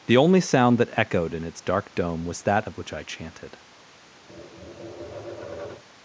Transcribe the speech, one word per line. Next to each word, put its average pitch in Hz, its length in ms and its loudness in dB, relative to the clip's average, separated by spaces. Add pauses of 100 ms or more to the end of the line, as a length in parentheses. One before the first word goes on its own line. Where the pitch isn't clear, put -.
The 117 100 6
only 180 240 6
sound 123 380 4
that - 180 0
echoed 87 360 0
in 82 100 -6
its 82 180 -10
dark 98 320 -2
dome 85 320 -2
was 85 180 -8
that 107 240 2
of 90 120 -12
which 87 160 -12
I 78 100 -10
chanted. - 560 -14 (2500)